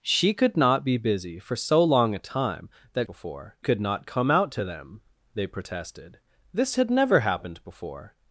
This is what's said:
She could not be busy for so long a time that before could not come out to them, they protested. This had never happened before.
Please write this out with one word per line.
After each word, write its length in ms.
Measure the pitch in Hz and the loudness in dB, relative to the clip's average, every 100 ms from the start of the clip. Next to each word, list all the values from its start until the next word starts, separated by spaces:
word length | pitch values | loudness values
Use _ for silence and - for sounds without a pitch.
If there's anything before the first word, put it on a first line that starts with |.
She 320 | - - 185 | -2 2 2
could 240 | 214 254 165 | 4 2 4
not 260 | 127 135 | 4 4
be 140 | 139 123 | 2 0
busy 400 | 113 101 90 85 | 0 -2 -4 -12
for 180 | - | -8
so 280 | 120 - 156 | -8 2 4
long 320 | 170 135 113 | 6 4 4
a 40 | 98 | 0
time 500 | - 131 127 80 82 _ _ | -4 -2 -2 -4 -12 _ _
that 160 | 127 117 | -6 -6
before 500 | 87 87 69 - _ | -8 -12 -12 -14 _
could 200 | - 110 | -2 0
not 260 | 101 101 - | 0 -2 -2
come 240 | 127 127 | -2 2
out 200 | 165 190 | 2 0
to 120 | - | -4
them, 380 | 92 82 69 107 _ _ _ | -6 -8 -14 -18 _ _ _
they 120 | 107 95 | -6 -4
protested. 720 | 95 - 90 85 - 82 - _ _ _ | -6 -8 -8 -10 -14 -20 -20 _ _ _
This 220 | 185 262 - | -2 0 0
had 140 | 240 | 2
never 300 | 247 269 175 | 2 4 4
happened 400 | 104 - 87 82 | 4 -2 -4 -12
before. 500 | - - 85 69 - _ _ | -16 -12 -12 -12 -18 _ _